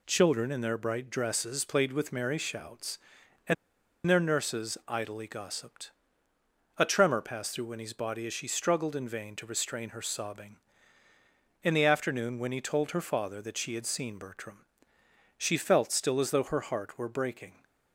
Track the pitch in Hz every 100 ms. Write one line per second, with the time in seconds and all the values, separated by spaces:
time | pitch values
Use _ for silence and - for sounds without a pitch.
0 | - - 175 120 123 131 113 113 113 117
1 | 127 131 117 107 117 135 - 147 135 135
2 | 143 127 123 151 - 110 85 120 - -
3 | - - _ _ - 165 _ _ _ _
4 | 175 180 165 151 - 117 110 - - 117
5 | 107 110 110 110 95 - 120 _ - _
6 | _ _ _ _ _ _ _ - 165 -
7 | 185 113 - 113 107 - 117 113 110 113
8 | 113 110 117 - 127 - - 170 160 143
9 | 123 113 107 104 113 113 - 120 113 113
10 | - - 104 104 104 107 _ _ _ _
11 | _ _ _ _ _ _ 180 156 151 151
12 | - 131 117 123 123 131 - 147 147 175
13 | - 123 98 101 107 - - 113 117 -
14 | 123 101 95 - - - _ _ _ _
15 | _ _ _ _ - 165 - 170 113 -
16 | 147 131 131 143 131 147 - 113 98 -
17 | 120 120 131 - 95 - _ _ _